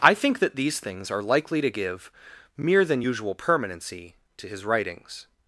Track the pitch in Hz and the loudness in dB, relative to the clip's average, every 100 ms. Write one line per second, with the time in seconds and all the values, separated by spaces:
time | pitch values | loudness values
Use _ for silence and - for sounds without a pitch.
0 | 156 208 285 262 - 135 139 - 107 95 | 6 6 0 2 0 0 -4 -2 -8 -8
1 | 95 101 104 143 151 160 139 104 95 92 | -4 -4 2 2 2 -2 0 -2 -6 -6
2 | - _ - - _ - 156 190 175 131 | -14 _ -20 -20 _ -4 2 4 4 2
3 | 120 117 107 95 - 165 104 87 - 90 | 0 -2 -4 -4 0 0 0 -8 -12 -14
4 | 87 _ _ - 92 101 101 113 92 85 | -16 _ _ -18 -14 -10 0 0 0 -8
5 | - - - _ | -18 -20 -20 _